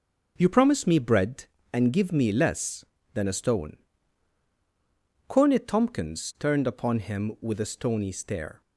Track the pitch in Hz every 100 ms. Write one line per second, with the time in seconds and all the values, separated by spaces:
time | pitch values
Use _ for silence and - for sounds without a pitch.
0 | _ _ _ _ 180 247 269 285 - 165
1 | 117 110 101 131 - _ _ 123 123 165
2 | 185 156 113 107 156 80 - - _ _
3 | _ 104 98 95 - 110 76 - _ _
4 | _ _ _ _ _ _ _ _ _ _
5 | _ _ _ 262 294 269 - 214 233 -
6 | 80 80 - - 147 147 127 - 123 117
7 | 104 101 107 - 113 107 107 - 127 113
8 | 98 - - 98 76 - _